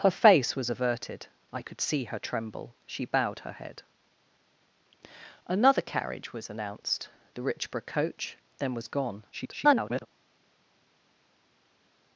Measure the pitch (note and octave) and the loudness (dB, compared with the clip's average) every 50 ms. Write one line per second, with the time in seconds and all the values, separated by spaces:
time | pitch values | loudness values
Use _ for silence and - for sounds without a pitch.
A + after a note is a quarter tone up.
0 | - G3 F3+ - - A3 G3 D3 A#2+ - - C#3 B2 A#2+ A#2 A2+ B2+ B2 A#2+ A2+ | 4 4 4 8 10 10 10 10 6 2 -4 -4 -2 -2 -2 0 2 0 0 0
1 | - - - - - - _ _ _ _ - B2+ A#2+ - A2 - - - D#3 C#3+ | -4 -10 -10 -10 -12 -16 _ _ _ _ -8 -8 -8 -8 -6 -6 -2 -2 0 -2
2 | B2 - A#2 G#2+ - - - A2+ A2+ A2 G#2 G#2+ A2 A#2+ - _ _ - - - | -2 -4 -6 -6 -6 -4 -4 -4 -4 -4 -6 -8 -10 -10 -14 _ _ -12 -6 -6
3 | B2+ - - C3+ B2 G#2 G#2 - - - - - - G2 - - - _ _ _ | -4 2 2 2 2 2 -2 -4 -10 -10 -10 -8 -10 -12 -12 -14 -20 _ _ _
4 | _ _ _ _ _ _ _ _ _ _ _ _ _ _ _ _ _ _ _ _ | _ _ _ _ _ _ _ _ _ _ _ _ _ _ _ _ _ _ _ _
5 | - - - - - - - - _ - F#3 G3+ A3+ C4+ C4+ - - - - C#3 | -20 -20 -20 -20 -20 -20 -20 -20 _ -4 0 6 6 6 6 6 -2 -2 -4 -4
6 | - C3 A#2+ G#2+ - - - A#2 A2 - G#2+ A2 G#2+ G2+ G#2 - - - - - | -2 -2 -6 -8 -8 -10 -10 -10 -10 -8 -6 -6 -4 -6 -6 -8 -4 -4 -4 -4
7 | - - - - _ _ _ B2 B2 C3+ - - - - - A#2+ - - - D3+ | -6 -16 -18 -20 _ _ _ -4 -2 -2 -2 -4 -6 -6 -6 -6 -6 -2 -2 -2
8 | D3+ E3+ - - - - - - _ _ _ - D3 C3 B2 A#2 A#2 - - C#3+ | -2 -2 -4 -8 -10 -10 -10 -16 _ _ _ -4 -4 -2 -2 -4 -6 -4 -2 -2
9 | C#3 A#2+ G2 G#2+ - _ - - - - - - - - C#4 A3+ G#2+ A2+ A#2+ - | -2 -2 -4 -8 -12 _ -10 -10 -10 -8 -8 4 6 6 6 6 2 -2 -2 -4
10 | - _ _ _ _ _ _ _ _ _ _ _ _ _ _ _ _ _ _ _ | -4 _ _ _ _ _ _ _ _ _ _ _ _ _ _ _ _ _ _ _
11 | _ _ _ _ _ _ _ _ _ _ _ _ _ _ _ _ _ _ _ _ | _ _ _ _ _ _ _ _ _ _ _ _ _ _ _ _ _ _ _ _
12 | _ _ _ | _ _ _